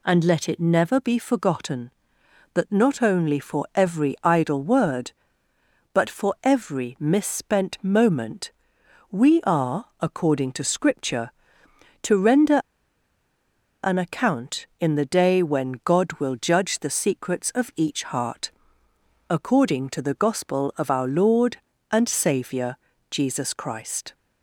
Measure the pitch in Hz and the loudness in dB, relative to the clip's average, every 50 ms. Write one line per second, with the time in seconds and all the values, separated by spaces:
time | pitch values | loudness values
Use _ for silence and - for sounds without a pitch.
0 | _ 175 180 175 160 175 170 151 - - - - 170 170 170 165 170 165 262 269 | _ 2 2 4 4 4 2 0 0 -6 -4 -2 0 2 4 4 2 2 0 0
1 | _ 240 240 233 - - 247 226 - 196 156 - - - 147 123 120 123 _ _ | _ 0 -2 -2 0 -2 -4 0 0 -2 -2 -2 -6 -8 -8 -8 -8 -12 _ _
2 | _ _ _ _ _ _ _ _ _ _ _ 175 - _ 208 196 233 277 277 - | _ _ _ _ _ _ _ _ _ _ _ -2 -2 _ 2 4 4 2 2 2
3 | 254 214 190 180 165 151 147 139 - - - 147 - - _ 196 190 175 170 156 | 0 2 2 2 2 0 0 -2 -4 -6 -6 -6 -6 -2 _ 2 2 2 2 -2
4 | 151 139 - _ - 170 170 170 156 - 147 139 139 170 247 269 233 160 131 123 | -2 -2 -2 _ 2 2 4 4 2 0 -2 -2 0 0 2 2 2 0 -2 -4
5 | 120 - _ _ _ _ _ _ _ _ _ _ _ _ _ _ _ _ _ 190 | -6 -10 _ _ _ _ _ _ _ _ _ _ _ _ _ _ _ _ _ 0
6 | - - - - - 202 - _ - 269 277 247 - - 147 131 127 120 127 _ | 0 0 -4 -4 -4 -4 -4 _ 2 2 2 2 0 -6 -6 -6 -6 -6 -8 _
7 | 151 151 175 208 - - - - - _ 214 196 190 180 - - - 190 196 214 | 0 0 0 0 0 -4 -8 -8 -4 _ 0 0 0 -2 -6 -6 -4 0 2 4
8 | 240 226 165 127 113 110 - 202 - - _ _ _ _ _ _ _ _ _ _ | 4 4 2 0 -4 -8 -10 -14 -14 -16 _ _ _ _ _ _ _ _ _ _
9 | _ _ - 185 240 294 320 330 - - 170 147 131 123 131 196 214 _ _ _ | _ _ 0 4 4 6 4 4 2 2 2 2 0 -2 -4 -6 -8 _ _ _
10 | - 156 _ - 180 160 151 139 139 131 127 - 139 - - - - 294 - _ | -6 -6 _ 0 2 2 2 2 0 -4 -4 -6 -6 -6 -6 0 0 0 0 _
11 | - - 135 120 117 120 _ _ _ _ _ _ _ _ _ _ _ _ _ _ | -6 -6 -4 -4 -6 -8 _ _ _ _ _ _ _ _ _ _ _ _ _ _
12 | - - 214 196 185 220 254 285 311 294 294 269 - _ _ _ _ _ _ _ | 0 0 2 4 4 4 6 6 6 6 4 2 0 _ _ _ _ _ _ _
13 | _ _ _ _ _ _ _ _ _ _ _ _ _ _ _ _ - 190 180 185 | _ _ _ _ _ _ _ _ _ _ _ _ _ _ _ _ -4 -2 -2 -2
14 | 175 - - - 262 220 156 120 120 139 - - - _ _ _ 175 160 151 147 | -4 -6 -6 -2 -2 -2 -2 -4 -8 -10 -12 -12 -12 _ _ _ 0 0 0 0
15 | 143 - - 180 180 185 185 185 175 147 147 135 131 131 127 117 _ - 170 180 | -2 0 2 2 4 4 4 2 2 0 0 -2 -2 -4 -8 -6 _ 2 2 2
16 | 185 170 165 - 147 135 131 117 - - 170 185 202 - - - - 139 - - | 2 -2 -4 -6 -4 -4 -4 -4 0 2 2 2 2 -2 -6 -6 -6 -6 -6 -2
17 | - 202 185 _ - - 180 - - - - 254 233 - _ - 160 156 - - | -2 -2 -4 _ -4 -6 -6 -4 -6 -6 -4 -4 -6 -4 _ -2 -2 -2 -2 -8
18 | - - - 127 123 120 - _ - - _ _ _ _ _ _ _ _ _ _ | -10 -6 -4 -4 -4 -4 -6 _ -12 -14 _ _ _ _ _ _ _ _ _ _
19 | _ _ _ _ _ _ 175 156 - - 247 269 269 - 151 127 135 135 - - | _ _ _ _ _ _ -4 -4 0 2 4 4 4 2 0 -4 -4 -6 -8 -6
20 | 123 143 135 _ 202 226 214 - - - 139 139 139 139 - - 151 - 139 131 | -4 -4 -2 _ 0 0 0 -4 -8 -6 -4 -2 -2 -4 -4 -4 -2 -2 0 -2
21 | 127 127 139 170 196 220 226 233 240 233 - _ _ _ _ _ _ _ - 220 | -2 -2 0 2 2 4 4 2 2 0 -2 _ _ _ _ _ _ _ 0 0
22 | 240 - - - - 170 139 131 123 - - 127 123 123 127 _ _ _ _ _ | 0 0 -2 -2 0 0 0 0 -4 -4 -6 -4 -4 -6 -8 _ _ _ _ _
23 | _ _ - - 143 131 - - 135 - - - - 143 113 110 110 - - - | _ _ -4 -2 -2 -2 -2 -4 -6 -6 -8 -8 -8 -8 -10 -10 -10 -10 -10 -10
24 | - - _ _ _ _ _ _ | -10 -12 _ _ _ _ _ _